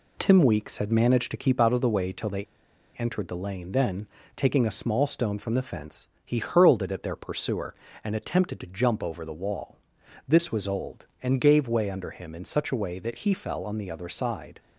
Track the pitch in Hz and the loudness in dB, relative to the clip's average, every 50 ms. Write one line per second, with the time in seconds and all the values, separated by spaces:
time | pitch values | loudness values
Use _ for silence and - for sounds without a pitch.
0 | _ _ _ - - - 190 185 156 120 107 107 - - - - 107 104 113 113 | _ _ _ -2 4 6 6 8 8 6 4 2 0 -2 -2 -2 0 2 2 4
1 | 117 120 127 123 - - - - - 135 127 - 117 113 123 123 127 120 107 98 | 4 4 4 2 0 -2 -8 -2 0 0 2 4 4 2 2 2 0 0 0 0
2 | 92 92 95 - - 104 98 98 101 _ _ _ _ _ _ _ _ _ _ - | -2 -2 -4 -4 -6 -4 -4 -6 -8 _ _ _ _ _ _ _ _ _ _ -6
3 | 120 120 - - 90 - 90 87 95 101 98 92 87 90 95 131 131 107 90 95 | -6 -4 -4 -6 -6 -6 -6 -6 -4 -6 -6 -6 -8 -2 0 0 0 0 -2 -6
4 | 104 _ _ - - - _ - - 127 127 135 120 110 - - - 117 110 117 | -8 _ _ -20 -20 -16 _ 0 0 2 4 4 2 4 2 0 0 0 0 0
5 | 143 - - - 123 104 101 104 - 113 113 127 127 - 95 78 73 78 - - | 0 0 0 -2 0 -2 -2 -4 -4 -2 -2 -2 -2 -4 -8 -10 -10 -12 -14 -16
6 | - _ _ _ _ - 123 117 - - - 175 185 170 127 92 98 87 95 90 | -18 _ _ _ _ -6 -4 -4 -4 2 6 8 8 8 6 4 0 -4 -4 -6
7 | - 98 85 _ - - 85 - - - 110 90 73 - - _ - - - - | -4 -6 -6 _ -8 -8 -4 -4 -2 -2 -2 -4 -4 -8 -10 _ -20 -20 -20 -10
8 | _ 110 104 107 - - - 185 185 - - - - 87 92 95 120 123 110 - | _ -4 -4 -4 -6 0 2 2 2 2 -2 -10 -10 -14 -2 2 2 2 2 0
9 | 90 85 80 85 80 78 78 80 92 101 101 73 - - - _ _ _ _ _ | -4 -6 -6 -6 -8 -8 -8 -6 -4 -4 -4 -6 -8 -12 -18 _ _ _ _ _
10 | _ - - - _ - 143 170 - - - 107 92 98 98 95 76 69 - _ | _ -20 -20 -20 _ 2 4 4 4 4 0 -2 0 0 -2 -2 -4 -6 -10 _
11 | - _ _ _ - 127 135 127 123 147 151 151 139 120 117 113 107 98 95 95 | -20 _ _ _ -2 0 0 4 6 6 6 6 4 2 0 0 0 0 -4 -6
12 | 87 82 - - 90 80 80 85 95 - - 147 - - 139 113 104 90 90 92 | -8 -8 -10 -10 -10 -10 -10 -6 -4 -2 -2 -2 -2 -2 -4 -2 -2 -4 -6 -6
13 | 87 117 - - - 208 190 - - - 76 80 92 104 107 110 101 90 82 78 | -6 -8 -8 -4 -2 -2 -2 -2 -4 -6 -6 -4 -4 -4 -6 -6 -6 -6 -8 -8
14 | 90 85 - - 127 120 110 85 73 76 80 - _ _ _ | -6 -4 -2 -2 -2 -2 -4 -6 -10 -16 -20 -20 _ _ _